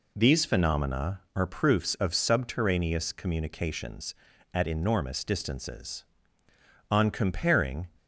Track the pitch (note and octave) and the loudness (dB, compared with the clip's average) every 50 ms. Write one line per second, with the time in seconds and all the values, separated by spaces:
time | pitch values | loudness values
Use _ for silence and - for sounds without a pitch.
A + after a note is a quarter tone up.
0 | _ _ _ G2+ A2 B2+ D#3 E3 - - - F#2+ F2 D#2+ D2+ C#2+ C#2+ C2+ C2 C2 | _ _ _ 4 6 6 6 6 2 2 2 4 4 4 4 2 0 0 -2 -2
1 | C#2+ F2 G2+ - _ _ _ F#2+ F#2 F2+ - - - D3+ - F#2 - - - - | -2 -4 -6 -8 _ _ _ -2 -2 -2 -2 0 4 4 4 4 2 -4 -4 -2
2 | G2+ F2+ - - - - A#2 B2 B2 - - - A2+ G2 F#2 F2 E2+ E2 E2 D#2+ | -2 -2 -2 -2 2 2 2 2 0 -4 -4 -2 0 2 2 2 2 0 -2 -2
3 | - - - - - F#2 E2 E2 D#2 D#2 - - F2+ D#2+ D2+ - - A#1+ A1 G#1+ | -4 -6 -10 -6 -4 -2 -2 -2 -2 -4 -6 -4 -6 -4 -4 -6 -8 -10 -10 -10
4 | - - - _ _ _ _ _ _ _ - F2+ F2+ D#2 D#2+ D#2+ E2 G#2 A2+ G2+ | -12 -12 -14 _ _ _ _ _ _ _ -2 -2 0 0 0 0 0 0 0 0
5 | D2 C2 C2 - - - G#2 - - - C#2 B1+ - - A#1+ A1 - - - - | -2 -4 -6 -8 -4 -4 -4 -4 -4 -8 -8 -8 -8 -10 -12 -12 -12 -14 -14 -14
6 | _ _ _ _ _ _ _ _ _ _ _ _ _ _ _ _ _ _ G#2 G#2 | _ _ _ _ _ _ _ _ _ _ _ _ _ _ _ _ _ _ 2 4
7 | G#2+ G#2+ - - A2+ F#2 - - - E3+ E3 A2+ D#2 C2 C2 D2+ F2+ - _ _ | 4 2 2 2 0 0 0 0 0 2 2 2 2 0 -4 -6 -8 -10 _ _
8 | _ | _